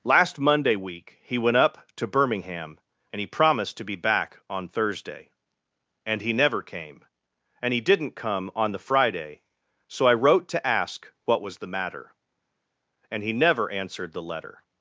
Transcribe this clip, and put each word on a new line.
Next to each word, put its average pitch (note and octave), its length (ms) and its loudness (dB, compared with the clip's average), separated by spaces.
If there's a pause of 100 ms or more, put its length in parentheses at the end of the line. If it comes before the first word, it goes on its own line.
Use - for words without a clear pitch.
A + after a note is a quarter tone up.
"Last D3 360 4
Monday C#3+ 360 4
week F#2 460 -10
he - 160 -6
went A#2 200 4
up D3 280 2 (120)
to A#2+ 100 -4
Birmingham, F#2 720 -2 (340)
and G#2 60 -8
he G2+ 80 -6
promised D3 500 0
to A#2 60 -10
be G2+ 120 -6
back G2 440 -2 (100)
on F#2+ 180 -6
Thursday, F2+ 640 -4 (800)
and A2 140 -2
he A2+ 120 -2
never B2 300 0
came, D#2 400 -14 (580)
and B2 100 -2
he A#2+ 100 0
didn't D#3 340 0
come G2 400 -4
on A2 160 0
the G2 80 -8
Friday, G#2 640 -2 (460)
so - 200 2
I A#2+ 80 8
wrote C#3+ 320 4
to - 200 -4
ask G#2+ 400 -2 (180)
what A#2 180 2
was G2 160 -10
the G2+ 80 -10
matter, F2+ 480 -8 (920)
and G#2+ 140 -6
he A2 100 -2
never B2 380 2
answered F#2 440 -6
the F2 80 -6
letter. E2 420 -10 (160)